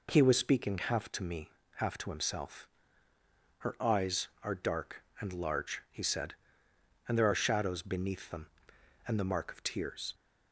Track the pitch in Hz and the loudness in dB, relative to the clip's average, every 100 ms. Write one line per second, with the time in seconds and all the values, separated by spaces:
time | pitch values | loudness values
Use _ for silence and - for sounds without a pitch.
0 | - 156 131 123 - 135 - 95 - 117 | 6 6 8 6 4 2 2 -4 0 -2
1 | - - 87 85 76 _ _ - 107 - | -2 -8 -6 -6 -8 _ _ -4 -4 -4
2 | - 80 - 85 71 - - _ _ _ | -8 -6 -4 -4 -8 -14 -20 _ _ _
3 | _ _ _ _ _ _ - - 120 104 | _ _ _ _ _ _ -6 0 4 4
4 | 95 90 - _ 107 95 107 82 - - | 2 -2 -6 _ -6 -2 0 -2 -4 -16
5 | _ - 98 90 82 73 - - _ - | _ -8 -6 -4 0 -2 -2 -10 _ -6
6 | 92 - 90 - _ _ _ _ _ _ | -4 -4 -6 -10 _ _ _ _ _ _
7 | - 117 110 101 - 107 101 90 - 92 | -2 4 4 4 2 2 0 -4 -4 -2
8 | 95 95 - 85 78 _ - - - _ | -2 -4 -8 -10 -12 _ -20 -20 -20 _
9 | - 107 95 90 - - - 104 76 - | -4 0 0 0 -2 -8 -6 -4 -4 -6
10 | - - _ _ _ | -12 -12 _ _ _